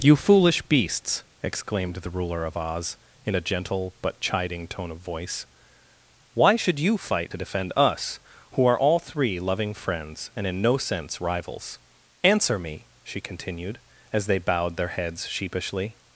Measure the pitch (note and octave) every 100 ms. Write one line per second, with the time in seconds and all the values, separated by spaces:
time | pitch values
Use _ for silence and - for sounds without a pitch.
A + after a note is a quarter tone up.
0 | C3 D3 - G3+ F3 - - C3 F2+ -
1 | - - - _ - - - G2+ F2+ F2+
2 | F2 F2+ F2 E2+ E2 E2+ E2 E2 E2+ -
3 | _ _ - F#2+ - F2+ - F#2+ F#2 -
4 | F2+ - - F#2+ F2+ F2 E2+ - F2 E2
5 | F2+ E2 F2+ - - _ - - _ _
6 | _ _ _ A2+ D#3 A3+ - D3 E3+ A3+
7 | - F2+ E2+ F2 F2+ F#2+ F#2 - C3+ E2
8 | - - - - - - B2 B2 C#3 E3
9 | - D3+ B2+ F2+ F#2 F#2+ G#2 G#2 - E2+
10 | D#2 D#2 - - G2 F#2 A2+ C3 - F#2
11 | D2+ - F2 F2 - - - - _ _
12 | _ _ F3+ G#3 - G2+ E2+ D2+ - _
13 | - G2+ - F2 - E2+ F2+ A#2+ _ -
14 | - A2 G2+ G2 F2+ F2 F2 E2+ F2 -
15 | F2 E2 - - F#2 F#2 - F#2+ G2+ -
16 | _